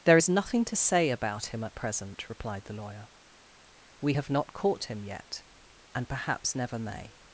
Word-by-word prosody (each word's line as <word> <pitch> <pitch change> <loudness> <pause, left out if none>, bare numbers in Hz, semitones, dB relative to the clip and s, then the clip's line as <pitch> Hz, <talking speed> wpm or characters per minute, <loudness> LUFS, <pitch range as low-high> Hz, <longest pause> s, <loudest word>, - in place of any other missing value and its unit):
"There 165 -1 +11
is 165 +3 +9
nothing 200 +6 +3
to 220 - -2
say 175 -7 +6
about 110 -3 -2
him 115 -1 -7
at 110 - -8
present," 105 -3 -4
replied 110 -3 -8
the 105 - -11
lawyer. 105 0 -11 0.9
"We 145 0 +3
have 145 0 -2
not 140 +1 0
caught 200 0 +1
him 110 -6 -8
yet, 100 0 -9 0.5
and - - -3
perhaps - - -1
never 125 -2 -3
may." 105 -2 -9
120 Hz, 180 wpm, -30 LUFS, 105-160 Hz, 0.9 s, There